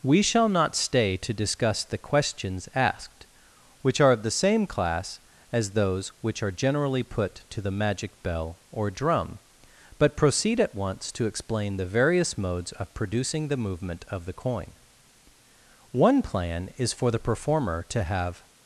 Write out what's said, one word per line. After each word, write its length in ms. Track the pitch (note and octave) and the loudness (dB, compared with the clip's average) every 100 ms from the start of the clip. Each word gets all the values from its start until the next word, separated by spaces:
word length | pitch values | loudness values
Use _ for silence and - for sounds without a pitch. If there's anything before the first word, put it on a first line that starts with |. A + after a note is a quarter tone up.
We 200 | C3 E3+ | 6 6
shall 260 | G3+ A#3 A3+ | 6 4 4
not 260 | F3+ D3+ | 4 2
stay 400 | - - C3 G#2 F#2+ | 0 2 2 2 0
to 160 | - | -4
discuss 500 | G#2 G#2 - A2+ G#2 | -2 -2 0 0 0
the 140 | - A2 | -4 -8
questions 680 | - D3 C#3+ - G2 F#2 - | 0 0 0 -4 -6 -6 -4
asked, 540 | C3+ A#2+ - - - - - - - - - | 0 0 0 -14 -20 -20 -20 -20 -20 -20 -2
which 180 | C3+ B2+ | 0 6
are 120 | C#3 | 6
of 100 | A#2 | 6
the 80 | A2 | 2
same 340 | - G3 A3 | 0 2 2
class 540 | G3+ - F2 E2 - - - - - | 0 0 0 0 -6 -14 -20 -20 -4
as 180 | A#2+ G2+ | -2 0
those 400 | G#2+ G2 F#2 F#2 - | 2 2 0 -4 -6
which 200 | A2+ - | -6 -2
are 100 | G#2 | -4
generally 520 | F2+ C3 D3 C#3 C3 | 0 0 0 0 -2
put 400 | A#2 - G2 - - | -2 -2 -2 -4 -12
to 100 | - | -6
the 100 | G2+ | -4
Magic 520 | G2 G#2 G2+ G#2 - | 0 0 -2 -6 -6
Bell 340 | F#2+ E2 D#2+ E2 _ | -4 -4 -4 -10 _
or 180 | - G#2 | -4 -4
Drum, 480 | F#2 C#3+ D3 D#2+ - _ _ - - - - | -2 0 0 -2 -10 _ _ -20 -20 -20 2
but 180 | D3 - | 2 4
proceed 420 | D3+ - G#3+ A#3 | 2 4 0 2
at 140 | - | 0
once 380 | G2 F#2+ - - | 0 -4 -4 -10
to 160 | - A2 | -4 -4
explain 500 | - - G#2+ G2+ G2 | -4 -4 -2 -2 -2
the 80 | |
various 500 | F2+ A2 C#3+ F3+ E3 | 0 2 4 4 0
modes 360 | - F#2+ F2+ F2 | -2 -2 -2 -6
of 200 | - G2 | -10 -10
producing 540 | - G#2 A2 C3 D#3 D3+ | -6 -2 -2 -2 -4 -2
the 80 | C#3 | -2
movement 460 | G#2+ F2+ F#2 E2+ - | -2 -4 -6 -8 -6
of 160 | F#2+ | -8
the 80 | E2+ | -8
coin. 380 | - B2+ A2+ - - - _ _ _ - _ _ _ - - - | -6 -4 -4 -6 -16 -20 _ _ _ -20 _ _ _ -20 -20 -6
One 320 | B2 G3 C#4 | 4 6 4
plan 460 | - G2 F2 E2+ F#2 - | 2 -2 -2 -4 -6 -4
is 160 | B2 | -4
for 180 | - B2 | 0 0
the 80 | A2+ | 0
performer 680 | - A2 - D#3 A2 E2 - | -2 -2 0 0 0 -4 -4
to 140 | - | -4
have 380 | E2+ G2 F2+ F2 - _ | -2 -2 -2 -6 -20 _